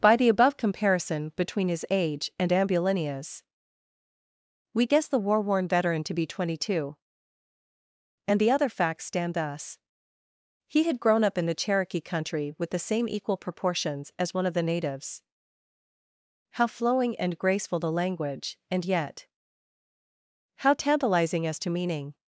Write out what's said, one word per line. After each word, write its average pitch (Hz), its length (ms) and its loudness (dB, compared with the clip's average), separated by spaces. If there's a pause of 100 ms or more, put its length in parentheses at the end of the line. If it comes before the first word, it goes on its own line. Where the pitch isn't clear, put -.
By 214 140 8
the 240 140 6
above 233 280 6
comparison 180 760 0
between - 320 -2
his 170 240 -2
age 165 480 -2
and 180 120 2
Ambulinia's, 180 920 0 (1300)
we 240 140 2
guess 294 200 4
the 262 120 0
war 208 200 2
worn 196 280 0
veteran 170 380 0
to - 100 -6
be 165 100 0
twenty 165 320 -4
two; 151 400 -4 (1300)
and 202 120 2
the 214 100 4
other 285 180 2
facts 165 380 -4
stand 175 300 -4
thus: 151 440 -6 (880)
he 311 180 2
had 311 160 -2
grown 226 220 4
up 202 140 2
in 175 80 0
the 165 100 0
Cherokee 190 460 -2
country 156 560 -4
with 170 140 -4
the 180 80 -2
same 220 320 -2
equal 202 260 -2
proportions 170 840 -4
as 180 140 -2
one 185 140 -2
of 175 80 -2
the 175 80 2
natives 165 600 -4 (1300)
how 240 160 0
flowing 240 520 0
and 180 180 -2
graceful 185 420 0
the 160 120 0
language, 165 680 -4 (100)
and 180 160 -2
yet 175 400 -2 (1300)
how 285 180 4
tantalizing 180 720 2
as 156 100 -4
to 175 140 -4
meaning! 165 420 -4 (220)